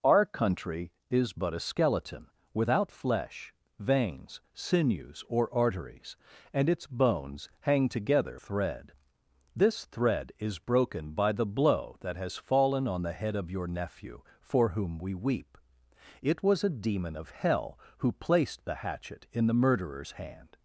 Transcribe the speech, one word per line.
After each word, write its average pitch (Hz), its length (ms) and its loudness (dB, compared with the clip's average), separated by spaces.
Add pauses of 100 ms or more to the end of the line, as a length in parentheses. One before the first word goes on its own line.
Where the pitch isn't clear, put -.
Our 175 220 6
country 90 680 -2 (180)
is 127 200 2
but 87 220 -2
a 85 60 -4
skeleton, 110 680 -2 (260)
without 123 360 2
flesh, - 600 -6 (240)
veins, 107 640 -2 (100)
sinews, 113 800 0
or 117 240 0
arteries; 92 640 -2 (340)
and 139 160 2
its 170 200 0
bones 87 640 0 (120)
hang 139 260 4
together 107 520 0
thread. 90 580 -4 (600)
This 208 300 2
thread 98 540 -2
is 107 180 -4
broken 117 540 0
by 104 220 2
the 110 120 -2
blow 104 560 0
that 90 160 -6
has 92 200 -6
fallen 135 500 2
on 90 160 -2
the 85 100 -2
head 107 220 -4
of 90 160 -4
your 92 160 -4
nephew, 87 560 -8 (180)
for 120 280 2
whom 87 280 -2
we 92 160 -6
weep. 98 460 -4 (640)
It 151 200 0
was 196 200 2
a 165 160 -2
demon 95 360 -2
of 78 140 -10
Hell 95 500 -2 (200)
who 123 140 2
placed - 520 0
the 82 120 -4
hatchet - 540 -10
in 113 140 2
the 117 160 4
murderer's 90 520 0
hand. - 520 -14